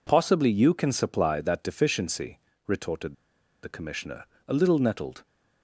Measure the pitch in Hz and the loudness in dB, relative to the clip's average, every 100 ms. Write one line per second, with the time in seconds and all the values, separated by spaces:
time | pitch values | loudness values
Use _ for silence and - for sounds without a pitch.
0 | - 151 - 175 135 104 135 175 147 123 | 4 2 4 2 4 4 4 4 -2 0
1 | 104 - 80 76 78 85 - - 147 - | -2 0 0 0 -2 -2 -4 0 0 0
2 | 87 - 69 - _ _ - 98 - 80 | -6 -6 -10 -12 _ _ -6 -4 -4 -6
3 | 78 69 _ _ _ _ - - 78 71 | -8 -12 _ _ _ _ -18 -12 -10 -10
4 | - 62 - _ - 135 180 160 120 - | -12 -14 -16 _ -6 0 2 4 2 -2
5 | 71 - _ _ _ _ | -8 -10 _ _ _ _